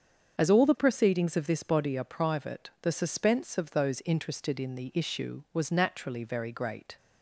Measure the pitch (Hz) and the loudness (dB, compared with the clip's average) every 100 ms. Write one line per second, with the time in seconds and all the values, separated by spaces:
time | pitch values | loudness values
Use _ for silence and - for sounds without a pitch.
0 | _ _ _ - 160 208 269 277 277 - | _ _ _ 0 6 6 6 4 2 4
1 | 208 180 170 170 147 165 - 156 143 131 | 2 4 0 0 -2 -4 2 0 2 -4
2 | - - 160 156 - 123 - _ 170 - | -6 -2 0 0 -4 -10 -14 _ -4 -2
3 | 170 - 208 247 - - 156 151 139 131 | -4 0 2 2 -2 -6 -2 0 0 -2
4 | - 165 - - - 127 131 131 127 175 | -2 -2 -2 -6 -4 -4 -6 -8 -4 -4
5 | - - 127 127 - 165 156 170 180 - | -4 -6 -6 -8 -6 -6 0 2 0 -2
6 | 143 120 113 120 117 117 120 107 - - | -8 -8 -4 -4 -6 -6 -6 -6 -16 -20
7 | _ _ | _ _